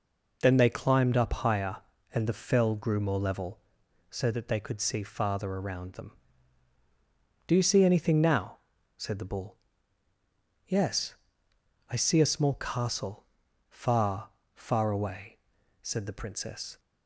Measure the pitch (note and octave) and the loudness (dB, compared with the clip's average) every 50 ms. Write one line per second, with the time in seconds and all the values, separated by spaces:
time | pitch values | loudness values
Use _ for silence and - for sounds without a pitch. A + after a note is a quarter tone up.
0 | _ _ _ _ _ _ _ _ - C3 C3 B2+ B2 A#2+ - - - C3+ C3 C3 | _ _ _ _ _ _ _ _ 4 6 8 8 6 6 4 0 2 2 4 4
1 | B2+ B2+ A#2 A#2+ A#2 - - - - A#2+ G#2+ G2+ G2 F#2+ F#2 - _ _ _ _ | 4 4 2 2 0 0 -2 -2 0 0 0 0 -2 -6 -8 -10 _ _ _ _
2 | _ _ - A#2+ A2 G#2 A2 - - - B2 B2 A#2 A2 A2 G#2+ - A2+ G#2 G#2 | _ _ -4 -2 -2 -2 -4 -6 -4 0 2 2 2 2 0 -2 -2 -2 -2 0
3 | G2+ G2 G2 G2 G2+ F#2+ F#2+ G2+ F#2 F2+ - _ _ _ _ _ _ _ _ _ | 0 0 -2 0 0 -2 -2 -2 -6 -8 -10 _ _ _ _ _ _ _ _ _
4 | _ _ - - - A#2+ A2 A#2+ A2 - A2+ G#2+ G2 - A2 G#2 - - - A2 | _ _ -8 -2 -2 -2 -2 -2 -4 -2 -4 -4 -2 -6 -6 -4 -4 -4 -4 -4
5 | G2 - - - A2 G2+ G2 G2 G#2 G2 F#2+ F#2+ F#2+ G2+ F#2 F2+ F2+ F2+ F2+ - | -6 -8 -4 -4 -2 -2 -2 -2 -4 -4 -6 -6 -6 -6 -6 -8 -10 -10 -12 -14
6 | - - - _ _ _ _ _ _ _ _ _ _ _ _ _ _ _ _ _ | -16 -16 -18 _ _ _ _ _ _ _ _ _ _ _ _ _ _ _ _ _
7 | _ _ _ _ _ _ _ _ _ - E3 F#3+ F3+ - - G3 F#3+ F3+ F3+ E3+ | _ _ _ _ _ _ _ _ _ 2 2 4 4 4 6 6 6 6 4 4
8 | - - D#3 D3+ D#3 E3 D3+ G#2+ F#2 G#2 - _ _ _ _ _ _ _ _ _ | 4 4 4 4 4 4 2 2 0 -6 -16 _ _ _ _ _ _ _ _ _
9 | - - G#2+ G2 G2+ F#2 G#2 G2 F#2 G#2 - _ _ _ _ _ _ _ _ _ | -8 -8 -6 -6 -6 -6 -6 -6 -6 -8 -14 _ _ _ _ _ _ _ _ _
10 | _ _ _ _ _ _ _ _ _ _ _ _ _ _ F#3 G3+ F3+ G#2+ - - | _ _ _ _ _ _ _ _ _ _ _ _ _ _ 0 0 0 0 -2 -4
11 | - - - _ _ _ _ _ _ _ _ _ _ _ _ _ _ _ - A2+ | -6 -6 -12 _ _ _ _ _ _ _ _ _ _ _ _ _ _ _ -4 -2
12 | - - - D#3+ D3+ - - - D3 C#3+ C3+ - - - - B2+ B2 A#2+ - - | 0 2 4 4 2 2 2 0 0 -2 0 -4 -8 -6 -4 -4 -4 -4 -4 -6
13 | - G2 G#2+ - _ _ _ _ _ _ _ _ _ _ _ - - B2 A#2+ A#2 | -8 -8 -10 -12 _ _ _ _ _ _ _ _ _ _ _ -6 -2 0 2 2
14 | G#2+ G2+ G2 G2 - - _ _ _ _ _ - - - B2+ A2 A2 G#2+ G#2 G2+ | 2 0 -2 -4 -10 -16 _ _ _ _ _ -20 -4 -2 0 2 2 0 0 -2
15 | G#2 G2 F#2 F2+ - - - _ _ _ _ _ _ _ _ _ _ - - A#2 | -2 -4 -6 -10 -16 -20 -20 _ _ _ _ _ _ _ _ _ _ -8 -8 -6
16 | G2 G2+ G2 - - G#2 G2 - - - - - - - - _ _ _ _ _ | -6 -8 -10 -10 -10 -10 -10 -10 -10 -10 -10 -12 -14 -14 -14 _ _ _ _ _
17 | _ | _